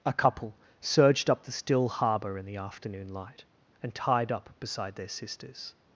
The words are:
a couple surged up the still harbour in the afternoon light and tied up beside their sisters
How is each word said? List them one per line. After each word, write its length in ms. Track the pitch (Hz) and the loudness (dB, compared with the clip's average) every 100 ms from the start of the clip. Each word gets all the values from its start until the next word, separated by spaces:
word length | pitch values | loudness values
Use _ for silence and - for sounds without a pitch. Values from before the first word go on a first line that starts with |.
a 80 | - | -2
couple 440 | - 131 - 113 - _ _ | 2 0 0 -12 -14 _ _
surged 500 | - - 139 139 - | 2 6 8 6 4
up 140 | 127 | 2
the 80 | - | 0
still 380 | - - 131 123 | -10 2 2 2
harbour 480 | - 117 107 104 95 | 2 2 2 -2 -8
in 80 | |
the 120 | 98 101 | -8 -8
afternoon 500 | 98 - 110 98 98 | -10 -10 -10 -10 -10
light 380 | 95 95 - - _ _ _ | -10 -12 -16 -20 _ _ _
and 100 | 120 | -10
tied 380 | - - 123 117 | -4 2 2 2
up 240 | 113 - - | -4 -6 -14
beside 360 | 120 - 98 | -10 -8 -8
their 120 | 95 92 | -8 -10
sisters 680 | - 107 - - - - _ _ | -10 -12 -12 -14 -14 -16 _ _